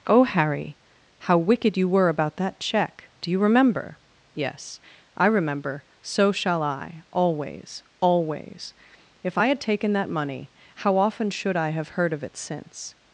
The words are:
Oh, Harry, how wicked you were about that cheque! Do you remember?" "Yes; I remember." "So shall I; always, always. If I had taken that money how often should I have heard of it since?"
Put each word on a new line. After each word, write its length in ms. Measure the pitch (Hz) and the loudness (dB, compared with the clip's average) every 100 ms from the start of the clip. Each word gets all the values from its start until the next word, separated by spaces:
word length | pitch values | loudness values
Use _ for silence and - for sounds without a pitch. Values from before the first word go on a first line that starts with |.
| - | 6
Oh, 160 | 233 | 6
Harry, 540 | 254 180 151 143 151 - _ _ _ _ | 6 2 0 -2 -8 -14 _ _ _ _
how 180 | - 175 | 2 2
wicked 400 | 170 247 226 185 | 4 2 2 2
you 100 | 185 | 2
were 220 | 190 180 | 4 2
about 280 | 160 151 - | 2 -2 -2
that 220 | 185 - | -6 -4
cheque! 500 | - 220 165 - - _ | -2 -2 -2 -6 -20 _
Do 80 | - | -4
you 100 | 185 | 0
remember?" 580 | 208 240 269 156 - - _ _ _ | 4 6 4 2 -6 -16 _ _ _
"Yes; 460 | - 135 - - - - - _ | -6 -6 -8 -18 -18 -20 -20 _
I 120 | - 190 | 0 2
remember." 560 | 220 156 143 143 143 _ _ | 2 0 -4 -6 -10 _ _
"So 300 | - - 202 | -6 2 2
shall 320 | 196 196 170 | 2 -2 0
I; 400 | 147 139 - 165 _ | -2 -4 -10 -14 _
always, 720 | 180 180 151 139 71 - - _ _ | 0 0 0 -6 -10 -16 -18 _ _
always. 760 | 180 175 160 156 - 175 - _ - - _ _ | 2 2 0 -6 -12 -16 -18 _ -20 -20 _ _
If 140 | 185 - | -6 0
I 100 | 233 | 0
had 140 | 285 | 0
taken 320 | - 208 214 | -2 -2 0
that 160 | 202 - | -2 -2
money 400 | 165 143 131 139 _ - - | -4 -4 -8 -12 _ -20 -4
how 220 | 208 190 | 0 2
often 320 | 208 - 214 | 2 0 -4
should 280 | - 196 180 | -2 -2 0
I 120 | 160 | 0
have 200 | 160 151 | -2 -6
heard 240 | - 170 | -2 -2
of 100 | 151 | -2
it 140 | 135 - | -8 -12
since?" 580 | - 147 - - - _ _ | -10 -10 -12 -16 -18 _ _